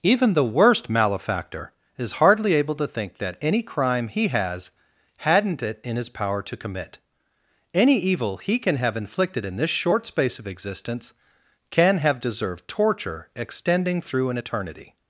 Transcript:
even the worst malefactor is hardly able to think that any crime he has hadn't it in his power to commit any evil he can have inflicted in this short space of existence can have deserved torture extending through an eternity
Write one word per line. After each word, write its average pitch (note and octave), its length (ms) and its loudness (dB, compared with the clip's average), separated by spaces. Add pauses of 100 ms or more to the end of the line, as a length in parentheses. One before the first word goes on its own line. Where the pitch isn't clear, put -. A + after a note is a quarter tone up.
even A#3 300 4
the D3+ 120 4
worst E3+ 440 4
malefactor G2 840 0 (240)
is A#2 140 -6
hardly G#3 420 4
able D3 220 2
to D3 120 -2
think G#2 300 -6
that F#2 240 -4
any F#3+ 200 0
crime B2 460 -2
he G#3+ 200 -2
has F#2 420 -2 (480)
hadn't F3+ 440 2
it G#2+ 220 -4
in A#2 140 -4
his A#2+ 100 -4
power G2+ 340 -4
to - 140 -10
commit F#2+ 420 -10 (760)
any B3 240 4
evil C3+ 400 0
he A3+ 200 -2
can F3 180 0
have A#2+ 220 -2
inflicted A#2 480 -4
in F#2+ 120 -6
this D3+ 140 -2
short G3+ 360 0
space C3 320 -2
of G#2+ 80 -12
existence G2 680 -8 (560)
can F#3 280 4
have C#3 220 0
deserved G#2+ 480 -4
torture G3+ 680 -2
extending F3+ 680 -2
through C3 300 -2
an B2 80 -4
eternity G2+ 600 -8 (140)